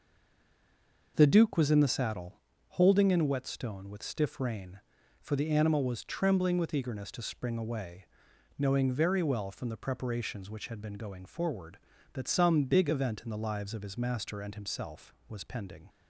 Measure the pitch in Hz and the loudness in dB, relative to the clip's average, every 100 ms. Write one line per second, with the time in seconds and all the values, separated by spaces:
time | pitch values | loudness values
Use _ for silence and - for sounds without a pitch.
0 | _ _ _ _ _ _ _ _ _ _ | _ _ _ _ _ _ _ _ _ _
1 | _ - 147 196 220 - 147 151 143 - | _ 6 8 8 6 4 4 4 4 2
2 | 120 104 90 - _ _ _ - 180 196 | -2 -4 -10 -16 _ _ _ 4 6 6
3 | 196 180 147 135 - - 120 98 98 104 | 4 4 2 0 -4 -6 -6 -6 -10 -10
4 | - - 151 - 127 110 92 95 _ _ | -10 -2 -2 0 -4 -4 -10 -16 _ _
5 | _ _ - 139 156 151 156 151 131 120 | _ _ -4 -2 2 2 4 2 0 -4
6 | - - 190 190 180 180 165 147 123 104 | -8 0 2 4 2 0 0 -2 -2 -8
7 | 101 - - - 123 117 113 117 90 90 | -8 -10 -10 -6 -4 -2 -4 -6 -6 -12
8 | - _ _ _ _ - 139 135 135 127 | -20 _ _ _ _ 0 2 4 2 2
9 | 165 190 160 120 98 - 123 110 - 127 | 2 2 0 -2 -4 -6 -8 -6 -6 -4
10 | 123 120 113 104 92 107 - 110 107 101 | -2 -4 -4 -8 -10 -10 -10 -8 -8 -8
11 | 107 92 92 - 170 107 82 - _ _ | -10 -10 -12 -4 -4 -4 -10 -16 _ _
12 | _ - 127 - 175 160 131 175 160 139 | _ -10 -4 2 4 4 4 2 2 0
13 | 131 110 117 107 110 104 101 107 101 107 | -2 -4 -6 -4 -4 -4 -6 -6 -8 -4
14 | 123 120 - 104 101 101 101 - 92 78 | -4 -4 -6 -8 -8 -8 -8 -8 -8 -10
15 | - _ _ 104 - 117 98 82 90 _ | -18 _ _ -12 -8 -8 -8 -12 -18 _